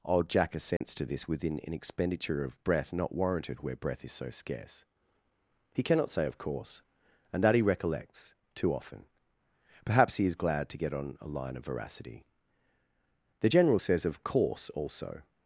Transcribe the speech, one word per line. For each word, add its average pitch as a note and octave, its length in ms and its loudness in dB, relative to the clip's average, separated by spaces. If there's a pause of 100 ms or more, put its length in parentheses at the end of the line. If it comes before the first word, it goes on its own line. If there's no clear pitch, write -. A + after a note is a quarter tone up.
Old F2 260 2
Jack F2 260 4
assents - 400 0
to - 100 -2
this C#2 220 -4
within D#2 320 -2
an - 140 -8
expenditure E2+ 720 -2
of C2 200 -8
breath D#2+ 280 2
not F2 220 -2
warranted F2 480 -2
where B1+ 140 -4
breath C2+ 280 -6
is - 80 -8
so B1+ 200 -6
scarce. - 520 -8 (920)
He B2+ 80 0
cannot - 260 2
say D#2+ 160 0
"of C2+ 140 -6
course," C2+ 420 -6 (500)
and F#2 120 0
that A2 100 8
he A#2 80 6
recollects, F2+ 720 -2 (220)
too F2 180 0
often. - 320 -10 (800)
Perhaps A#2 300 6
he G2+ 100 4
is F2 100 2
glad D2+ 340 -2
to - 80 -10
get D2 160 -2
on C#2 280 -6
a - 60 -12
line C2 280 -6
of B1+ 100 -12
veracity. A#1 600 -8 (1160)
The A2 80 6
General D3+ 320 6
says F2+ 280 2
"of D#2+ 180 -2
course," - 480 0
also. D2+ 520 -8 (220)